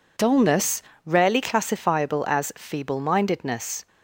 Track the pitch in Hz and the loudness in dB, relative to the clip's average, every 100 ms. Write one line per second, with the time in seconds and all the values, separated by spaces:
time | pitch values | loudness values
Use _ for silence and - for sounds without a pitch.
0 | _ - 226 277 196 156 - - - _ | _ -2 2 4 4 2 0 -6 -10 _
1 | 160 175 185 240 - 226 - 220 - 156 | 0 2 4 2 0 -2 -2 -2 0 0
2 | 147 151 - 143 143 - - 151 139 135 | 0 -2 0 -2 -2 -10 -10 -8 -4 -4
3 | 143 185 202 170 143 117 - - - _ | 0 0 0 -2 -4 -6 -6 -10 -12 _